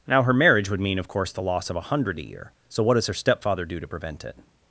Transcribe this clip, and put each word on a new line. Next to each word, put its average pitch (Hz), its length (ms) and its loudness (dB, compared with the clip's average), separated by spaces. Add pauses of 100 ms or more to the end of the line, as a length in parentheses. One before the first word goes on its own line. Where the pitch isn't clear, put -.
Now 131 160 4
her 127 100 4
marriage 123 360 6
would 101 100 -2
mean, 98 200 0
of 87 80 -6
course, 95 240 -4
the - 100 -8
loss 90 280 -4
of 87 60 -6
a 87 60 -4
hundred 101 380 -2
a 73 60 -10
year, 50 280 -18 (160)
so - 140 -2
what 120 120 4
does 113 120 0
her 101 60 -4
stepfather 95 520 0
do 85 140 -8
to 80 80 -8
prevent 78 360 -10
it? 60 120 -12 (360)